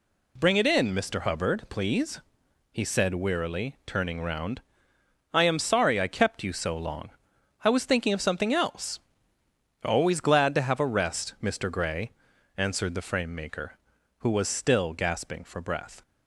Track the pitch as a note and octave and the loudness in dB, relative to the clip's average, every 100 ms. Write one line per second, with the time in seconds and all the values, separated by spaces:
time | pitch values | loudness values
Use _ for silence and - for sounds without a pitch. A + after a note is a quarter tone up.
0 | _ _ _ C3 E3 G3 A#3 D#4+ A#2+ F#2+ | _ _ _ 0 2 4 4 2 2 0
1 | - F#2+ G2+ D#2+ F#2+ F#3+ - - G2 A#2 | -2 -2 -2 0 0 0 -4 -2 0 0
2 | D#4 - _ _ _ _ _ - G#2 - | -2 -8 _ _ _ _ _ -6 -2 2
3 | F#2+ F2+ G2 F2 E2+ E2+ C3+ - - G2+ | 2 2 -2 -2 -2 -4 -6 -10 -6 -4
4 | F2+ E2 E2+ D#2 E2+ C3 _ _ _ _ | -2 -4 -4 -4 -6 -8 _ _ _ _
5 | _ _ _ D#3+ E3+ D#3+ - A3+ G3+ G#2+ | _ _ _ 2 4 2 2 4 4 2
6 | F#2+ - A#2 - G2 - E2+ E2 E2 D#2 | 0 0 0 0 -6 -4 -4 -2 -4 -6
7 | - _ _ _ _ _ G#3+ B3 - B3+ | -10 _ _ _ _ _ 0 0 2 0
8 | A3+ G3+ - F3+ G#3 D#4 - - - - | 2 0 0 0 0 0 -2 -4 -10 -10
9 | _ _ _ _ _ _ _ _ - A2+ | _ _ _ _ _ _ _ _ 2 4
10 | F3 E3+ - D3 C#3+ C#3+ B2+ B2+ C#3+ G#2+ | 4 2 4 6 6 2 0 0 2 2
11 | E2+ - - - G#2 - G2 F2 E2 D#2+ | 0 -2 -8 -6 -6 -2 -4 -2 -2 -2
12 | A2+ _ _ _ _ - G2 F#2+ F#2 F2 | -6 _ _ _ _ -2 -2 0 -2 -4
13 | - F#2+ E2 E2+ D2+ - D2+ - _ _ | -2 -4 -2 -6 -8 -10 -10 -14 _ _
14 | _ _ A#2+ G#2 F#2+ - - A#2 E2+ D#2+ | _ _ 0 0 0 -2 2 2 2 -2
15 | F2 E2+ - E2 E2+ F2 F2 E2 - - | -2 -2 -8 -12 -10 -10 -4 -6 -6 -20
16 | _ _ | _ _